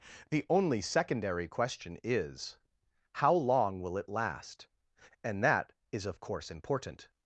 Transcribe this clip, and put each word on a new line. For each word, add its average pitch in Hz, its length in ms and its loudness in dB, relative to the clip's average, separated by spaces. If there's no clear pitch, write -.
The 160 180 0
only 160 320 4
secondary 98 640 0
question 117 560 -4
is, 85 540 -2
How 147 240 4
long 120 480 2
will 90 160 -2
it - 100 -8
last? 101 560 -4
And 104 200 -2
that 123 300 2
is 101 160 -4
of 95 120 -6
course - 300 -6
important.' 82 600 -4